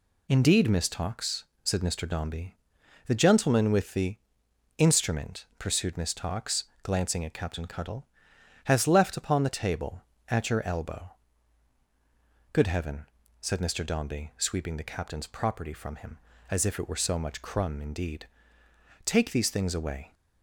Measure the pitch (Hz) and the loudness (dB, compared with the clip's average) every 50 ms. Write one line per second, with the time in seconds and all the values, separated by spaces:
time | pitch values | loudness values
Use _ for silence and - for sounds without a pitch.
0 | _ _ _ _ _ - 135 131 123 147 190 226 196 117 101 87 - - - - | _ _ _ _ _ 4 4 6 8 8 8 8 6 6 4 2 2 0 -4 -4
1 | 85 87 - - - - - - - _ _ _ _ - - 92 90 87 - - | -4 -4 -4 -6 -6 -6 -6 -8 -12 _ _ _ _ -2 -2 0 0 -2 -2 -2
2 | - 85 87 80 78 78 82 80 87 90 _ _ _ _ _ _ _ _ - - | -4 -4 -2 -2 -2 -4 -6 -8 -10 -12 _ _ _ _ _ _ _ _ -20 -18
3 | _ - 127 107 - 180 214 214 - 151 120 113 107 107 107 101 - - - 98 | _ -2 2 6 8 8 8 6 6 4 4 4 4 4 4 2 2 0 -2 -2
4 | 95 90 107 _ _ _ _ _ _ _ _ _ _ _ _ - 151 165 - - | -2 -2 -4 _ _ _ _ _ _ _ _ _ _ _ _ 4 6 6 6 4
5 | - - 82 73 - - - - - _ _ _ - 98 - - - 92 80 87 | 2 0 -4 -4 -6 -10 -12 -16 -20 _ _ _ -6 -2 -2 -2 -2 -2 -4 -4
6 | 82 - - - - 87 90 110 - - - - - _ _ _ _ - 95 92 | -6 -6 -6 -6 -6 -4 -4 -4 -4 -4 -4 -4 -4 _ _ _ _ -2 0 0
7 | 90 - - 90 80 80 _ - 90 82 - - 82 85 - - 85 87 98 131 | 0 0 -2 -4 -4 -6 _ -8 -8 -8 -8 -8 -10 -10 -8 -8 -8 -8 -8 -10
8 | - _ _ _ _ _ _ _ - - - - _ - 135 123 - 147 165 190 | -12 _ _ _ _ _ _ _ -20 -20 -20 -10 _ 2 2 4 4 6 6 6
9 | 185 - - - - - 151 143 139 131 - - - 98 82 76 76 67 - 90 | 6 4 -2 -10 -2 0 2 2 2 0 -2 -2 -2 -2 -2 -2 -4 -8 -10 -12
10 | _ _ _ _ _ - 120 113 - - 117 110 - 92 87 85 80 - 87 - | _ _ _ _ _ 0 0 0 2 2 0 0 0 -2 -4 -4 -4 -6 -10 -12
11 | 87 90 - _ _ _ _ _ _ _ _ _ _ _ _ _ _ _ _ _ | -14 -18 -20 _ _ _ _ _ _ _ _ _ _ _ _ _ _ _ _ _
12 | _ _ _ _ _ _ _ _ _ _ - 160 - 90 85 90 76 73 71 69 | _ _ _ _ _ _ _ _ _ _ 2 4 4 4 2 0 0 -2 -8 -10
13 | - _ _ _ _ _ _ _ - - 101 92 90 82 - - 82 78 85 78 | -12 _ _ _ _ _ _ _ -4 -4 -2 0 -2 -2 -2 -4 -4 -2 -2 -2
14 | 76 71 73 73 76 73 _ - - - - 92 82 85 80 78 78 - - - | -2 -4 -6 -8 -8 -12 _ -4 -4 -2 -2 -4 -4 -4 -8 -8 -8 -8 -8 -8
15 | 85 - - 76 - - - - - 107 - - 85 76 - - - 78 76 - | -8 -6 -8 -10 -10 -10 -6 -2 -2 -2 -2 -4 -10 -12 -12 -10 -10 -12 -10 -10
16 | - 76 80 - _ - - - - - 98 90 - 104 - - 90 - - - | -12 -14 -16 -16 _ -20 -20 -20 -6 -2 0 0 0 0 0 -2 -6 -6 -4 -2
17 | - - 90 85 80 73 - - - - - 104 98 82 76 73 73 73 78 82 | 0 0 0 0 -2 -4 -6 -8 -12 -4 -2 -2 -2 -2 -4 -6 -8 -8 -6 -4
18 | 90 82 78 78 - - _ _ _ _ _ _ _ _ _ _ _ _ - _ | -4 -6 -6 -10 -12 -18 _ _ _ _ _ _ _ _ _ _ _ _ -20 _
19 | - - - 226 233 - - 123 107 - - 101 95 90 87 82 80 76 69 67 | -6 2 2 2 2 4 0 0 0 0 0 0 -2 0 -2 -2 -4 -4 -6 -6
20 | 69 - _ _ _ _ _ _ | -12 -16 _ _ _ _ _ _